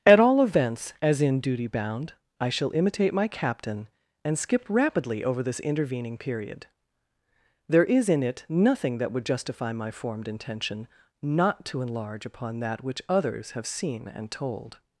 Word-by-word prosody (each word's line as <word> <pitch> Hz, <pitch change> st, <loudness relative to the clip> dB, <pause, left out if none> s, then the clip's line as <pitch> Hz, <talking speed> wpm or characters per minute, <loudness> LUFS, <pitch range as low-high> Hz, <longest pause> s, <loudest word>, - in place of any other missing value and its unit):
At 205 Hz, +1 st, +13 dB
all 255 Hz, +4 st, +8 dB
events, 150 Hz, -, +2 dB
as 150 Hz, -2 st, +4 dB
in 135 Hz, -2 st, +3 dB
duty 125 Hz, -3 st, -1 dB
bound, 115 Hz, +7 st, -4 dB, 0.3 s
I 125 Hz, -, 0 dB
shall 135 Hz, +2 st, 0 dB
imitate 190 Hz, +4 st, +2 dB
my 200 Hz, +3 st, +2 dB
captain, 110 Hz, -, -4 dB, 0.4 s
and 155 Hz, +1 st, 0 dB
skip 245 Hz, +8 st, +1 dB
rapidly 205 Hz, -, +1 dB
over 130 Hz, 0 st, 0 dB
this 125 Hz, -1 st, -3 dB
intervening 130 Hz, -6 st, -3 dB
period. 115 Hz, -6 st, -7 dB, 1.0 s
There 165 Hz, +2 st, +7 dB
is 255 Hz, -4 st, +4 dB
in 155 Hz, -6 st, +4 dB
it 125 Hz, 0 st, -4 dB
nothing 170 Hz, -, +3 dB
that 120 Hz, 0 st, -2 dB
would 130 Hz, -3 st, -4 dB
justify 125 Hz, -1 st, -3 dB
my 110 Hz, -1 st, -6 dB
formed 110 Hz, -1 st, -7 dB
intention 110 Hz, 0 st, -6 dB, 0.3 s
not 175 Hz, +7 st, +2 dB
to 135 Hz, -, -4 dB
enlarge 110 Hz, -3 st, -6 dB
upon 115 Hz, -1 st, -8 dB
that 115 Hz, 0 st, -4 dB
which 130 Hz, 0 st, -5 dB
others 185 Hz, -, 0 dB
have 115 Hz, -3 st, -7 dB
seen 125 Hz, -, -4 dB
and 110 Hz, +2 st, -11 dB
told. 130 Hz, -4 st, -7 dB
130 Hz, 165 wpm, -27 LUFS, 115-165 Hz, 1.0 s, At